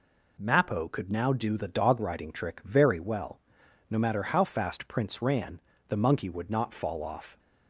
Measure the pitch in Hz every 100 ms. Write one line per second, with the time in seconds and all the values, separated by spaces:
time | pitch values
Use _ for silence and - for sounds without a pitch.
0 | _ _ _ - 104 147 - 92 82 -
1 | 95 110 127 135 110 107 95 107 107 120
2 | 98 82 78 - 85 - 92 127 143 87
3 | 92 107 71 - _ _ _ _ _ 110
4 | 113 107 95 165 190 - 90 - - -
5 | 107 - 123 135 - 87 _ _ _ 104
6 | 120 143 95 85 85 110 117 - 82 80
7 | 78 78 - - _ _